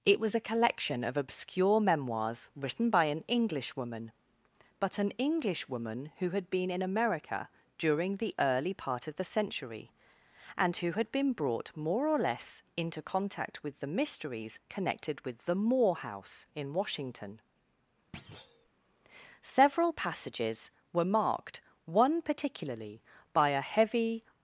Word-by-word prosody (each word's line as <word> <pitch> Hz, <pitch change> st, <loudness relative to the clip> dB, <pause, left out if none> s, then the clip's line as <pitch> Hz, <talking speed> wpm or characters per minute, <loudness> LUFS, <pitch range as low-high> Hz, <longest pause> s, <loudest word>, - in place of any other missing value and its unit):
It 200 Hz, +1 st, +7 dB
was 220 Hz, -2 st, +2 dB
a 230 Hz, -2 st, -1 dB
collection 230 Hz, -, +2 dB
of 120 Hz, +2 st, -2 dB
obscure 185 Hz, +9 st, +3 dB
memoirs 120 Hz, -, +1 dB
written 140 Hz, -, -1 dB
by 175 Hz, -7 st, +6 dB
an 150 Hz, +1 st, -1 dB
English 225 Hz, -, 0 dB
woman, 115 Hz, -3 st, -7 dB, 0.7 s
but 195 Hz, +1 st, 0 dB
an 200 Hz, 0 st, +1 dB
English 255 Hz, -, -1 dB
woman 125 Hz, +3 st, -6 dB
who 180 Hz, -2 st, -1 dB
had 190 Hz, -1 st, -3 dB
been 185 Hz, 0 st, 0 dB
in 180 Hz, +1 st, -2 dB
America 195 Hz, -2 st, -1 dB, 0.3 s
during 165 Hz, +5 st, +1 dB
the 220 Hz, +2 st, -3 dB
early 135 Hz, +8 st, +2 dB
part 130 Hz, -6 st, -5 dB
of 155 Hz, -, -8 dB
the 185 Hz, -, -1 dB
century, 150 Hz, -, -3 dB, 0.7 s
and 175 Hz, -1 st, +3 dB
who 170 Hz, -1 st, -1 dB
had 225 Hz, 0 st, -1 dB
been 275 Hz, -1 st, +2 dB
brought 135 Hz, -, -2 dB
more 175 Hz, -, 0 dB
or 310 Hz, -1 st, +4 dB
less -, -, -2 dB
into 165 Hz, -1 st, -3 dB
contact 195 Hz, +1 st, -4 dB
with 145 Hz, -1 st, -8 dB
the 140 Hz, -, -6 dB
mysteries 145 Hz, -, -1 dB
connected 160 Hz, -6 st, -3 dB
with 125 Hz, -3 st, -9 dB
the 175 Hz, -, +1 dB
Moore 220 Hz, -3 st, +4 dB
house 100 Hz, -, -6 dB
in 145 Hz, -1 st, -6 dB
Washington. 125 Hz, -, -4 dB, 2.0 s
Several 325 Hz, +5 st, +5 dB
passages 115 Hz, -, -1 dB, 0.2 s
were 170 Hz, -1 st, +2 dB
marked, 215 Hz, +3 st, 0 dB, 0.2 s
one 245 Hz, -, +5 dB
particularly, 130 Hz, -, -4 dB, 0.3 s
by 145 Hz, -1 st, +6 dB
a 140 Hz, -1 st, +2 dB
heavy 225 Hz, -, +2 dB
175 Hz, 140 wpm, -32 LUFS, 135-220 Hz, 2.0 s, It